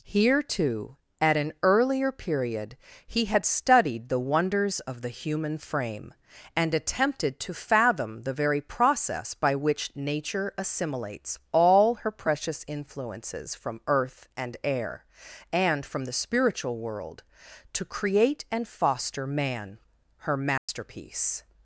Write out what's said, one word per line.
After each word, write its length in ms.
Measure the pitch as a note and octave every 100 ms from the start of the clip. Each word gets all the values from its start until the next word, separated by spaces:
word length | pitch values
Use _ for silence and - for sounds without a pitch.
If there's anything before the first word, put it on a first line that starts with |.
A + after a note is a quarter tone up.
Here, 380 | - G3+ A3+ C#4
too, 560 | C#4+ - D3+ A2 A2 C3 _ _
at 180 | D#3 D3+
an 160 | D3 -
earlier 500 | F#3+ G#3 C4 C4 C4+
period, 640 | - - D3 A#2+ A2 G#2+ B2 - -
he 200 | - A3+
had 200 | G#3 G#3
studied 640 | - - - B3+ E3+ A2+ B2
the 100 | B2+
wonders 600 | B2+ D#3 F#3 G3+ G3+ -
of 220 | - A#2+
the 60 | B2
human 500 | - D#3 D3+ D3+ D3+
frame, 540 | - D3 A#2+ G#2+ - - _ - -
and 180 | - E3
attempted 640 | D#3 - - C#4 - D3 C3
to 120 | -
fathom 720 | E3+ - G#3+ A#3+ E3+ A2 A2+
the 100 | A#2+
very 280 | C3+ D3 D3
process 760 | - - B3 C#4+ - E2 -
by 180 | - C#3+
which 420 | C#3 D3+ D3 -
Nature 580 | C#3+ C#3 D3+ D3 G3 G3 -
assimilates 800 | F#3+ - E3 C3 G#2 G#2 - - _
all 440 | D#3+ F3 F#3+ A3
her 160 | A#3+ A3
precious 540 | - E3 D3+ - D3 -
influences 840 | D3 C#3+ - A#2+ G2+ - E2+ -
from 280 | - B2+ A2+
earth 440 | - C#3 C3 - -
and 220 | - B2 A#2
air, 420 | - C3 G#2 - _ - - - -
and 320 | E3+ F#3 C#3+
from 200 | - D3
the 80 | B2+
spiritual 680 | - - A#3+ B3+ - C3+ A#2
world, 440 | A2+ G#2 E2 - _ _ - - -
to 120 | -
create 600 | F3+ - G3+ G3 B3 D4 -
and 180 | A3+ A#3
foster 600 | - D#3 B2 - - C3+
man, 500 | C#3+ C#3 A#2+ G2+ G#2 _ _ _ _
her 200 | - C#3
masterpiece. 1040 | C#3 C3+ - - G#2+ - - - - - _ _